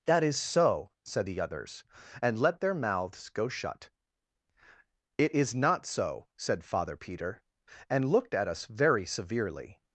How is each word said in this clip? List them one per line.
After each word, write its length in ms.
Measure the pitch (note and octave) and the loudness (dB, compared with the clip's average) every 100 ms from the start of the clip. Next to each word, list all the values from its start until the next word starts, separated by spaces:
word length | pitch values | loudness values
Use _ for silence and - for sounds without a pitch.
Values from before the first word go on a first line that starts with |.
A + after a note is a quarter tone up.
"That 180 | - E3 | 4 4
is 140 | D#3 C#3 | 4 0
so," 520 | - E3+ D#3+ E2 - _ | 0 4 4 4 -4 _
said 220 | - - | -4 -2
the 160 | G2 F2 | -2 -2
others, 440 | E2+ D2+ G#1 - _ - - - | -4 -6 -10 -16 _ -20 -20 -2
and 160 | A#2+ A2 | 0 2
let 220 | D3+ F3 | 0 2
their 140 | F#3+ | -2
mouths 540 | F#3 A2+ F#2 F2+ - - | 0 0 -2 -4 -10 -10
go 200 | - B2 | -4 -4
shut. 420 | - D#2 - - _ _ _ _ _ _ _ - - _ _ _ - | -4 -8 -8 -18 _ _ _ _ _ _ _ -20 -20 _ _ _ 0
"It 160 | D#3 | 2
is 200 | D3 B2+ | 4 2
not 320 | B2 C#3+ F3+ - | 2 2 2 -2
so," 400 | - F2 B1 - _ | -2 -2 -4 -12 _
said 280 | - G2 | -2 -2
Father 320 | - F#2+ E2+ D2 | 0 -2 -2 -8
Peter, 460 | - F2 F2 G#2+ _ _ _ - - | -12 -8 -8 -8 _ _ _ -20 -2
and 160 | C3+ | 0
looked 300 | C3+ G#3+ - | 4 2 2
at 140 | G2+ G2 | -2 -2
us 180 | E2 - | -4 -10
very 400 | A2 D3+ A#2 F2+ | 2 4 4 0
severely. 760 | - F2+ A#2 G2+ C#2+ A#1+ - _ | -8 -4 -2 -2 -6 -14 -18 _